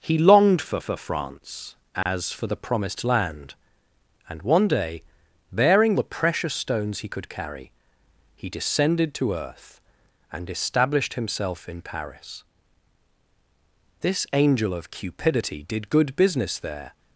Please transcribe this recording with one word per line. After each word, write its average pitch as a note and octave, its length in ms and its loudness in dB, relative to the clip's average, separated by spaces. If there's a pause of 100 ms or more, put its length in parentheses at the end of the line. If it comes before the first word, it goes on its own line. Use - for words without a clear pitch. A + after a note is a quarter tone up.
He D#3+ 160 0
longed G3 440 8
for F#2+ 200 -4
for E2+ 200 -4
France - 760 -8 (200)
as F#2 360 -2
for - 160 -6
the G2+ 100 -2
promised G#2 480 -2
land, E2+ 480 0 (760)
and D#2 140 -10
one D#3+ 260 4
day, F2 360 -2 (500)
bearing F#3+ 420 4
the C3+ 160 0
precious - 440 -2
stones G#2+ 460 -4
he G2+ 100 -10
could - 180 -8
carry, D2+ 460 -10 (600)
he - 140 -10
descended D3+ 680 0
to A2 180 0
earth - 480 -10 (500)
and F2 180 -8
established C3 680 -2
himself G2+ 520 -6
in E2+ 140 -10
Paris. - 600 -12 (1600)
This F#3+ 320 -2
angel C3+ 420 4
of E2+ 160 -8
cupidity F#2+ 720 -2
did A2 260 -6
good D3+ 260 2
business D#3+ 420 2
there. D2 360 -10 (220)